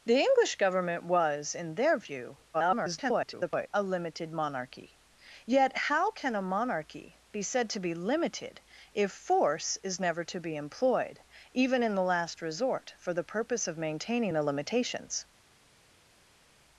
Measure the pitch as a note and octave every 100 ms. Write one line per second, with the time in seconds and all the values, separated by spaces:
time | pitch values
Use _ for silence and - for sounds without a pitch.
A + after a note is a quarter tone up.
0 | - B3+ G4 C5 G4+ - G3 F#3 F3 E3+
1 | E3+ F3 D#3 D3 D3 - E3+ D#3+ C#4+ D4
2 | - C3+ A#2+ C3+ _ D#3+ E3+ A#3+ E3+ E3
3 | C4 G#3 C#3 - E3+ C#3+ - G3+ G3 F#3
4 | E3+ - D#3+ D#3+ D3+ C3+ B2 - - _
5 | _ _ - - - C4+ C4 - - D4
6 | G4+ - C#4 G#3+ F#3+ F#3+ B3 E3+ D#3 -
7 | - - _ G#3+ F#3+ B3+ A3+ A3 F3+ E3+
8 | F#3 D#4 C#4 - - - _ - - -
9 | G3 - - F#4 F3+ D3+ - - G3 F3+
10 | F3+ E3 E3 F#3 E3 D3+ D3 - B3+ G3+
11 | - - - - - B3+ B3+ B3+ A3+ G3
12 | F#3 F3 E3+ - E3 D#3+ B3+ F3 - -
13 | - F3 D#3+ G#3 A#3 A#3 - D#3+ D#3 D#3
14 | - A#3+ G#3+ D#3 D3 C#3+ D3 A#3 A#3+ -
15 | - - - _ _ _ _ _ _ _
16 | _ _ _ _ _ _ _